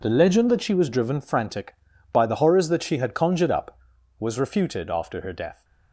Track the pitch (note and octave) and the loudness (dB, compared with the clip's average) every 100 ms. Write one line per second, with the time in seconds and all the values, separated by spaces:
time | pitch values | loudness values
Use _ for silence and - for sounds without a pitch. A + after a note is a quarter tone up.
0 | A2+ A#2+ F3+ G3+ A#3+ A#3+ - F#3 D#3 B2 | 0 4 4 4 2 0 0 0 2 0
1 | A#2 C#3+ - C3+ G#2 G2+ - _ _ _ | -2 -4 -2 -2 -2 -8 -12 _ _ _
2 | _ A#2+ A2+ A2 D#3 F#3 D#3+ E3 - C#3+ | _ 2 2 2 4 4 2 -2 -2 -2
3 | B2 - E3 F3 B2+ D#2 - _ _ _ | -2 -2 0 2 0 0 -4 _ _ _
4 | _ _ A2 A2+ C#3 G#3 F3 F#2+ D#2+ E2+ | _ _ -6 -4 -2 -2 -2 -4 -4 -6
5 | - F2 F2+ F2 E2 - _ _ _ | -6 -10 -10 -10 -12 -12 _ _ _